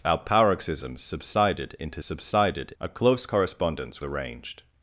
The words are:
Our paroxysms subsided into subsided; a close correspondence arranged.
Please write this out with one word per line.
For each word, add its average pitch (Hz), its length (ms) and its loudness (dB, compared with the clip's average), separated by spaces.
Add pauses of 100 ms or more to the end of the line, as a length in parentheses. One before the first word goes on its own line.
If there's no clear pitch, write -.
Our 85 140 2
paroxysms 85 840 2
subsided 85 760 0
into 76 220 -8
subsided; 85 800 0
a 90 80 -6
close 123 380 2
correspondence 85 760 -2
arranged. 67 640 -8 (180)